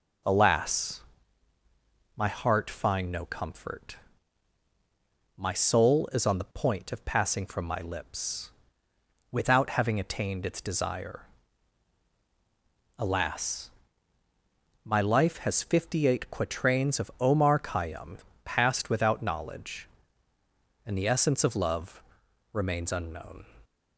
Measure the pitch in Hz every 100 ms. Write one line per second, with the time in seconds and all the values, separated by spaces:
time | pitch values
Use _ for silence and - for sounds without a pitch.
0 | _ _ 101 98 104 82 - - - -
1 | - _ _ _ _ _ _ _ _ _
2 | _ - 104 - 123 107 - - 107 95
3 | 92 90 85 - 82 - - - - -
4 | - _ _ _ _ _ _ _ _ _
5 | _ _ _ - 92 92 - 113 117 147
6 | - 123 113 95 - - 135 95 - 120
7 | - 117 101 - 95 - 87 85 85 85
8 | - - - - - _ _ _ _ _
9 | _ _ _ 120 117 127 139 - 117 107
10 | 92 - 101 95 92 - - 90 90 90
11 | 90 - - _ _ _ _ _ _ _
12 | _ _ _ _ _ _ _ _ _ -
13 | 104 95 78 - - - - - _ _
14 | _ _ _ _ _ _ _ _ 110 107
15 | 101 117 165 - - - - 165 - 165
16 | 143 127 - - 113 - 131 131 139 135
17 | 104 - 127 151 147 147 - 95 85 -
18 | 80 95 - _ - - 123 127 - 113
19 | 110 110 104 82 80 87 107 - - _
20 | _ _ _ _ _ _ _ _ - 98
21 | 98 131 - 135 135 107 85 82 87 -
22 | - _ _ _ _ 107 95 85 85 90
23 | 85 82 85 - - - - _ _